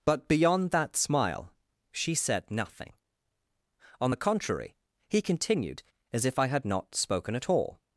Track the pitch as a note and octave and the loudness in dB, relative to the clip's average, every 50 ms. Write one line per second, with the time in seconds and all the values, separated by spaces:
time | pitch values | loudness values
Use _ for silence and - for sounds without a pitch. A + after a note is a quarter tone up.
0 | _ D3+ D3+ C3+ - _ D#3+ D3+ E3 E3 F3+ F#3 F#3 E3+ - E3 D3+ - - - | _ 2 0 0 0 _ 4 4 6 4 4 4 2 2 0 0 0 0 -2 -2
1 | - - D3+ C#3+ A#2 F2+ D2 G1+ - - _ _ _ _ _ _ _ _ - - | 0 2 2 2 2 0 -2 -4 -10 -14 _ _ _ _ _ _ _ _ -8 -6
2 | - E3 E3 - - - A2+ F#2 - _ G#2 A2+ G2+ - - - - - - _ | -4 -2 0 0 0 0 -2 -2 -2 _ -4 -4 -4 -6 -8 -18 -18 -18 -18 _
3 | _ _ _ _ _ _ _ _ _ _ _ _ _ _ _ _ - - - _ | _ _ _ _ _ _ _ _ _ _ _ _ _ _ _ _ -20 -20 -6 _
4 | B2 B2+ B2+ - - G3+ A3 G#3 - - G2 C#2 A1 - _ _ _ _ _ _ | 0 0 0 0 0 0 0 0 -2 -4 -4 -4 -6 -12 _ _ _ _ _ _
5 | _ _ - G#3+ - - F3+ D#3+ - - A3 E3+ G#2 D2 C2 - _ _ _ _ | _ _ -2 0 0 0 -2 -2 0 0 0 0 0 -4 -8 -12 _ _ _ _
6 | _ _ - A#2 A2+ C3 - - C3+ B2+ C#3 C#3+ - G2+ G2 F#2 - _ - - | _ _ -4 -2 -2 0 0 0 0 0 0 -2 0 0 -2 -2 -4 _ -6 -6
7 | - - G2 F2+ - - A2 B2+ - - F3+ C#3 E2 - - _ _ _ _ | -2 -2 -2 -2 -2 -4 -6 -4 0 0 0 0 0 -2 -8 _ _ _ _